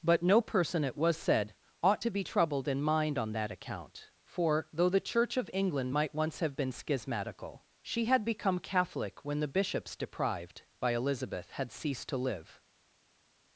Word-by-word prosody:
But 170 +1 +5
no 195 +6 +7
person, 175 -7 +1
it 135 -1 -2
was 165 +2 +3
said, 105 -9 +1 0.3
ought 195 +4 +5
to 235 - +1
be 200 -2 -1
troubled 150 -7 +1
in 140 0 +1
mind 155 -1 +2
on 110 -2 -1
that 110 -1 -2
account; - - -10 0.2
for, 160 -3 +1
though 175 +3 +4
the 195 +1 +4
Church 235 +4 +1
of 250 - -1
England 145 -9 0
might 150 0 +1
once 155 0 -1
have 150 -5 -1
been 135 -3 0
schismatical, 130 -1 -4 0.2
she 230 0 -1
had 255 -2 +4
become 205 -5 +1
Catholic 180 -4 -1
when 145 +1 -2
the 150 -2 -2
Bishops 195 0 0
deprived - - -4 0.2
by 125 -1 +1
Elizabeth 130 +2 -2
had 130 -4 -4
ceased 140 +1 -4
to 135 - -1
live. 125 -10 -4
155 Hz, 175 wpm, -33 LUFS, 135-185 Hz, 0.3 s, no